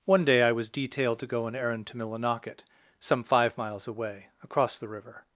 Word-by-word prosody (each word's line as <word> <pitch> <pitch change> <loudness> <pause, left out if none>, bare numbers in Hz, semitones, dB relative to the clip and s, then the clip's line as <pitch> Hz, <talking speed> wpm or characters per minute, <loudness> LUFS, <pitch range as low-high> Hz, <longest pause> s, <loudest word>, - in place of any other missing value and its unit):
One 195 -3 +6
day 130 -3 +7
I 120 -1 +7
was 115 -1 -2
detailed 130 -3 -1
to 130 - -7
go 120 -1 -2
an 115 +2 -6
errand 120 -4 -3
to - - -10
Millinocket, 115 +1 -4 0.4
some 120 - +1
five 120 -1 +4
miles 105 -4 -7
away, 105 -4 -7 0.2
across - - +1
the 115 - -9
river. 105 -2 -14
115 Hz, 200 wpm, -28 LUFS, 110-125 Hz, 0.4 s, day